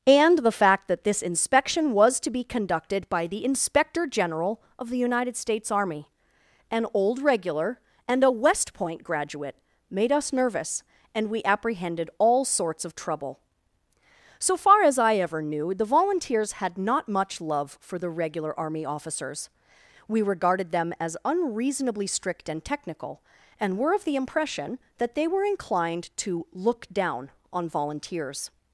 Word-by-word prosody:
And 305 +5 +9
the 230 -5 +4
fact 195 -2 +5
that 180 -3 -1
this 210 -1 +1
inspection 265 - +3
was 225 +4 +6
to - - -3
be 250 0 -3
conducted 195 -5 -3
by 170 -3 -1
the 200 +6 -7
Inspector 300 +6 +2
General 195 - -1 0.2
of 255 -2 -8
the 250 - -3
United 245 0 0
States 220 -2 -2
Army, 190 -8 -2 0.6
an 225 0 0
old 215 +5 +1
regular, 225 - +1 0.3
and 250 +2 +2
a 265 - +8
West 300 - +3
Point 165 -4 -6
graduate, 145 -3 -5 0.3
made 210 +6 +1
us 290 0 +1
nervous, 255 -2 0 0.3
and 220 -1 -1
we 220 0 -3
apprehended 185 -5 -1
all 240 +6 +5
sorts 160 -8 0
of 165 - -12
trouble. - - -6 1.0
So 370 - +3
far 400 +2 +8
as 285 -4 +5
I 225 -2 +5
ever 165 -4 -1
knew, 150 +4 -3
the 220 - -1
volunteers 290 - +2
had 185 -2 -5
not 235 +6 0
much 195 -2 -2
love 145 -2 -4
for 180 - -8
the 175 0 -5
regular 160 -2 -5
army 160 0 -5
officers. 150 +2 -6 0.6
We 220 0 +1
regarded 185 -2 +1
them 170 -1 -1
as 165 +1 -5
unreasonably 260 - -1
strict 180 -2 -3
and 160 0 -6
technical, 290 0 -7 0.4
and 200 -2 -1
were 305 - +2
of 410 -3 -1
the 300 -3 0
impression 270 -1 -3 0.2
that 240 0 -2
they 305 +2 0
were 390 +3 0
inclined 175 - -2
to 175 -4 -3
"look 230 +6 -2
down" 170 - -3 0.2
on 180 -2 -3
volunteers. 150 -1 -5
205 Hz, 160 wpm, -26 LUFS, 170-255 Hz, 1.0 s, And